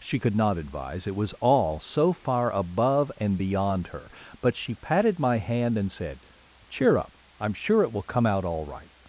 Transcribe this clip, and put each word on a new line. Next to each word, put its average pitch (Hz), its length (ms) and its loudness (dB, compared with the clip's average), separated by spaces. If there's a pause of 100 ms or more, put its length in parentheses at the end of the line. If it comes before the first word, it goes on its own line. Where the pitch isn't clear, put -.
She - 160 -4
could 110 180 0
not 107 220 2
advise, 71 500 -8
it 98 80 -4
was 101 260 -2
all 117 380 2
so 165 340 0
far 120 380 -2
above 113 680 0
and 101 200 0
beyond 95 540 0
her, - 220 -12 (300)
but 123 140 2
she - 200 -8
patted 190 440 0
my 123 200 2
hand 117 400 0
and 98 120 0
said, 71 360 -10 (420)
"Cheer 208 300 4
up! - 180 -6 (220)
I'm 107 140 -2
sure 214 300 2
it 120 100 -2
will 104 100 -2
come 120 240 2
out 98 180 2
all 80 200 -2
right. 67 260 -12 (180)